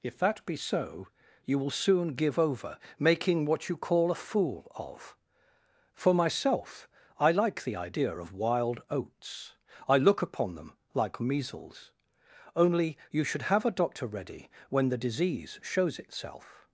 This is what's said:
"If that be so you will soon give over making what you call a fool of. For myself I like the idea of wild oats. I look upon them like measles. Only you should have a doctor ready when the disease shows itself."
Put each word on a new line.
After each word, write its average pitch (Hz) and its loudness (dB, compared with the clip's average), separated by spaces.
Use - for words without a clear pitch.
"If 123 -6
that 202 0
be 165 -4
so 95 -4
you 139 0
will 139 -2
soon 175 2
give 151 0
over 151 -2
making 165 2
what 151 -2
you 170 -4
call 170 2
a 175 -4
fool 147 -2
of. - -12
For 180 4
myself - 0
I 156 8
like 196 0
the 110 -4
idea 90 -2
of 85 -8
wild 117 0
oats. - -8
I 139 8
look 175 4
upon 101 -4
them 78 -16
like 110 -2
measles. 123 -4
Only 170 2
you 151 0
should 143 -4
have 214 4
a 220 2
doctor 160 -2
ready 92 -10
when 135 4
the 123 0
disease 120 -4
shows - -2
itself." - -14